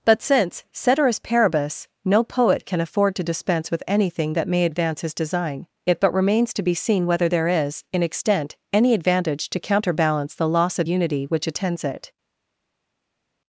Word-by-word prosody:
But 220 -1 +5
since, 250 -11 +1
ceteris 255 -2 +2
paribus, 180 -11 +1 0.2
no 205 +4 +4
poet 245 0 +1
can 175 -3 -2
afford 200 +3 0
to 180 - -3
dispense 165 0 -2
with 165 - -3
anything 175 -6 0
that 165 -1 -1
may 180 0 +2
advance 165 -1 -2
his 165 -2 -5
design, 160 -2 -4 0.2
it 180 -1 +2
but 195 -3 +3
remains 210 +5 +2
to 200 - -3
be 180 -1 +1
seen 185 +1 0
whether 175 0 +2
there 165 -1 +1
is, 155 -4 -1
in 180 - +1
extent, 170 -2 -1 0.2
any 235 +3 +5
advantage 180 -5 0
to 185 - -2
counterbalance 160 -7 0
the 160 -1 -1
loss 170 +2 +1
of 170 -1 0
unity 165 -5 -1
which 160 0 -1
attends 170 +1 -3
it. 140 -2 -6
175 Hz, 170 wpm, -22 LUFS, 160-200 Hz, 0.2 s, But